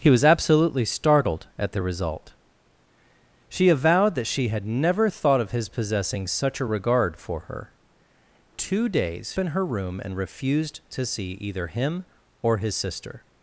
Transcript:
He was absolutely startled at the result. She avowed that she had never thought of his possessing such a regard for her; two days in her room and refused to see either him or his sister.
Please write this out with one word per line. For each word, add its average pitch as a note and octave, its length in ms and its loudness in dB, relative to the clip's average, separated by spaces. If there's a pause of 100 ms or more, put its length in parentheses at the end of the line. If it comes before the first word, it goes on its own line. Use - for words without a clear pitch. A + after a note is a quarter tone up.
He D#3 80 6
was B2+ 160 6
absolutely D#3 580 4
startled B2+ 600 2 (140)
at G2+ 140 -4
the G2+ 100 -2
result. F2 500 -4 (1120)
She F#3 220 4
avowed E3+ 460 4
that - 100 -2
she C3 220 -2
had G#2+ 180 -2
never F3 460 0
thought C#3 280 2
of G#2+ 120 -2
his A#2 180 -2
possessing G2+ 560 -2
such - 340 -4
a C3+ 60 -2
regard G#2+ 540 0
for E2 220 -6
her; - 340 -12 (760)
two A3 360 -2
days G2+ 520 -4
in F#3 100 -2
her F#3 160 -2
room G2 340 -4
and G2 160 -8
refused C3+ 680 -4 (100)
to B2+ 160 -4
see F#2 340 -6
either F#2 280 -4
him D#3 360 -4 (380)
or A#2 160 2
his G2+ 160 -2
sister. - 480 -8 (200)